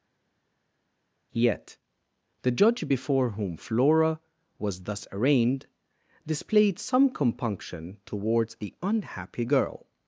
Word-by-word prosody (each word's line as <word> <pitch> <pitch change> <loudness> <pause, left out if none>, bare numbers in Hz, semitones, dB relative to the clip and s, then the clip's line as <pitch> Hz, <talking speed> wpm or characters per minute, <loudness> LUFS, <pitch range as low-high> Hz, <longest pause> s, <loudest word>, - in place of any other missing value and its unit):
Yet 115 -1 0 0.7
the 125 - +3
judge 225 - +3
before 130 -2 +1
whom 100 -5 -4
Flora 155 - +3 0.4
was 95 -3 -4
thus 105 +2 -6
arraigned 125 +3 +2 0.6
displayed 200 +5 +2
some 260 +1 +4
compunction 105 - -3
towards 110 +2 -1
the 105 - -8
unhappy 175 - -3
girl. 135 +2 0
125 Hz, 95 wpm, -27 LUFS, 105-160 Hz, 0.7 s, some